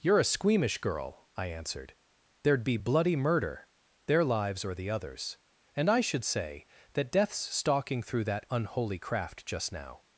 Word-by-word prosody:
"You're 195 +5 +7
a - - +6
squeamish 195 - +3
girl," - - -5
I 95 - -3
answered. 80 -5 -7 0.5
"There'd 145 -5 +4
be 125 -1 +1
bloody 155 - +3
murder! 155 +4 +1 0.4
Their 160 +4 +5
lives 105 -7 0
or 95 -2 -4
the 95 +3 -6
others. 95 -11 -5 0.4
And 145 +7 +3
I 230 +3 +6
should 145 - 0
say 75 -9 -2 0.3
that 140 -4 -1
death's 205 +2 +3
stalking 140 -4 +1
through 115 0 -2
that 105 -1 -3
unholy 115 -4 -2
craft - - -5
just - - -3
now." 65 -4 -11
120 Hz, 165 wpm, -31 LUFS, 100-155 Hz, 0.5 s, You're